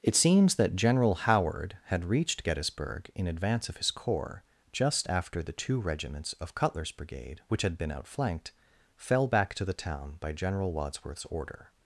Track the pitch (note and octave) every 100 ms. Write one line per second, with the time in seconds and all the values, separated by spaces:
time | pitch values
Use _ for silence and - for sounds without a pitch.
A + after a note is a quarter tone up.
0 | - - E3 F#3+ F#3+ - F#2+ F#2 A#2 B2+
1 | A#2 - - A2 E2 - F#2 - - F2+
2 | F2 B2 E3+ - - D2+ - - D2 -
3 | - - F2+ E2 G2 A#2 - - - -
4 | - F2+ - - _ _ _ - C3+ -
5 | - F2+ - E2+ E2 - - B2+ F#2+ D2+
6 | C#2 D2 - - - - D3+ - D#2 -
7 | C#2+ C2 B1 D2+ _ A2 G2 E2 D#2 C#2+
8 | - - B2+ D#2+ - _ _ _ _ _
9 | - B2+ C3+ G#2+ G2 - F#2+ F2+ F2+ D2
10 | C#2+ D2+ D#2 D#2 F#2 G2 F#2+ D#2 D2 -
11 | C#2+ D2 - E2+ C#2 - - _